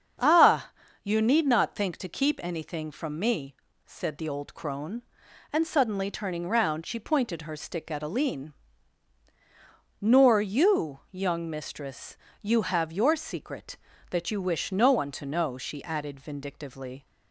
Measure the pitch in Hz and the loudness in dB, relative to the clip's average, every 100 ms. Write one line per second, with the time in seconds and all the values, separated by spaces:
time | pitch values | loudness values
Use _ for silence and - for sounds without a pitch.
0 | _ - 262 339 254 151 - _ _ _ | _ 0 4 8 8 6 -4 _ _ _
1 | 196 220 220 302 294 226 165 - 196 - | 0 2 4 4 4 2 2 0 -4 -2
2 | 180 - 277 285 180 165 156 165 156 - | -10 0 0 0 -4 -4 -6 -6 -6 -6
3 | 156 151 220 196 139 _ _ _ _ - | -6 -2 -2 -2 -6 _ _ _ _ -6
4 | 165 147 156 143 143 - 156 139 156 233 | -6 -4 -4 -4 -6 -8 -6 -4 -6 -8
5 | _ _ - - - 311 330 302 226 196 | _ _ -20 -20 -4 -2 2 2 2 0
6 | 196 - 196 175 175 226 180 156 165 226 | -4 -4 -4 -4 0 0 2 -2 -6 -10
7 | - 294 240 160 151 151 - 165 - 151 | 0 0 0 -4 -8 -10 -6 -8 -6 -6
8 | 151 208 294 143 151 _ _ _ _ _ | -4 -2 -2 -2 -10 _ _ _ _ _
9 | _ _ _ _ _ _ - _ _ _ | _ _ _ _ _ _ -20 _ _ _
10 | 208 254 262 214 208 208 370 349 160 135 | 4 8 8 6 2 2 4 4 0 -8
11 | _ 180 190 170 165 151 - - 139 - | _ -4 -2 -2 -4 -6 -8 -10 -10 -10
12 | - - _ _ 202 233 196 180 160 165 | -18 -20 _ _ 0 0 2 0 0 0
13 | 254 320 - 160 - 127 - - _ - | 0 0 -4 -10 -8 -12 -12 -18 _ -20
14 | - 175 - 208 185 165 - 190 247 226 | -6 -4 -4 -4 -2 -2 -2 2 4 4
15 | 143 - 139 160 156 127 - 147 - 156 | 0 -6 -4 -2 -2 -4 -10 -10 -6 -4
16 | 147 139 - 143 143 - 139 135 131 131 | -4 -10 -8 -8 -8 -10 -12 -8 -10 -10
17 | _ _ _ | _ _ _